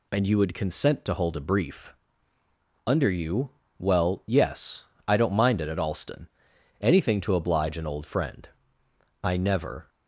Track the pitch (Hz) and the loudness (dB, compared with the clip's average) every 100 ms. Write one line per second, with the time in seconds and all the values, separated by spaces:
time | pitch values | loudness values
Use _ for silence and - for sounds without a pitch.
0 | _ 101 98 104 98 - 98 - 143 151 | _ -2 2 2 2 0 -4 2 0 0
1 | - 85 85 80 73 98 73 - - _ | -4 -2 -2 -2 -2 -2 -2 -10 -20 _
2 | _ _ _ _ _ _ _ _ - 151 | _ _ _ _ _ _ _ _ 0 2
3 | 123 90 80 98 139 _ _ _ 92 90 | 2 0 -2 -2 -4 _ _ _ 2 4
4 | 85 98 - 127 80 - - - _ _ | 4 0 0 2 2 -2 -10 -12 _ _
5 | - 104 113 101 123 101 78 80 78 78 | 0 2 2 4 2 2 -2 -2 -2 -4
6 | - - 80 _ _ _ _ _ 104 185 | -10 -12 -16 _ _ _ _ _ 4 4
7 | 135 104 98 90 87 80 78 82 78 76 | 4 0 0 0 2 0 0 -4 -6 -6
8 | - 95 71 - - _ _ _ _ _ | -4 -4 -4 -10 -20 _ _ _ _ _
9 | _ _ 92 90 95 95 78 67 - _ | _ _ -2 0 0 0 -4 -12 -16 _